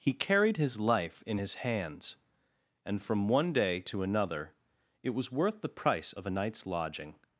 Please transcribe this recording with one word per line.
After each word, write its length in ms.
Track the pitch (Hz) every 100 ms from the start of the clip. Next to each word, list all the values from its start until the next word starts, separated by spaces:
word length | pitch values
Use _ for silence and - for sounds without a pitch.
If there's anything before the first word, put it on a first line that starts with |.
He 100 | -
carried 440 | 127 - 196 214 214
his 220 | 143 110
life 420 | 107 113 82 - -
in 100 | 107
his 200 | 101 -
hands, 600 | 127 110 82 73 - - _ _ _ _ _ _ -
and 160 | 101
from 260 | - 107 101
one 240 | 127 175
day 300 | 135 98 90
to 200 | - 101
another 520 | 95 107 95 78 78 _ _ _ _ _
it 60 | 131
was 200 | 117 127
worth 300 | 127 190 214
the 80 | 151
price 460 | - - 92 -
of 120 | -
a 60 | 95
night's 380 | 95 107 107 98
lodging. 500 | 85 80 76 76 - _